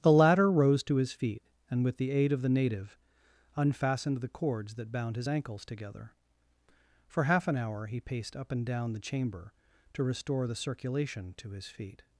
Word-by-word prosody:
The 160 Hz, -, +8 dB
latter 170 Hz, +6 st, +9 dB
rose 140 Hz, -5 st, +6 dB
to 145 Hz, -, 0 dB
his 130 Hz, -1 st, +1 dB
feet 115 Hz, -5 st, -4 dB, 0.3 s
and, 125 Hz, 0 st, +1 dB
with 125 Hz, 0 st, -1 dB
the 130 Hz, +1 st, -2 dB
aid 140 Hz, +1 st, +3 dB
of 140 Hz, -3 st, +1 dB
the 135 Hz, -, 0 dB
native, 120 Hz, -7 st, 0 dB, 0.6 s
unfastened 135 Hz, -2 st, 0 dB
the 130 Hz, -, -5 dB
cords 110 Hz, -9 st, -4 dB
that 115 Hz, -2 st, -10 dB
bound 115 Hz, -2 st, -4 dB
his 125 Hz, +3 st, -4 dB
ankles 135 Hz, -8 st, -4 dB
together. 110 Hz, -1 st, -13 dB, 0.9 s
For -, -, 0 dB
half 175 Hz, +4 st, +3 dB
an 155 Hz, -5 st, +1 dB
hour 110 Hz, -2 st, -5 dB
he 120 Hz, +2 st, -7 dB
paced 120 Hz, -4 st, -7 dB
up 135 Hz, -, -10 dB
and 120 Hz, -2 st, -2 dB
down 120 Hz, -2 st, -3 dB
the 110 Hz, -, -7 dB
chamber, 105 Hz, -5 st, -5 dB, 0.4 s
to 140 Hz, -, -2 dB
restore 130 Hz, +1 st, -2 dB
the 120 Hz, -1 st, -4 dB
circulation 130 Hz, -7 st, -5 dB
to 110 Hz, -, -13 dB
his 100 Hz, -1 st, -11 dB
feet. 100 Hz, -4 st, -14 dB
125 Hz, 190 wpm, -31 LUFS, 110-140 Hz, 0.9 s, latter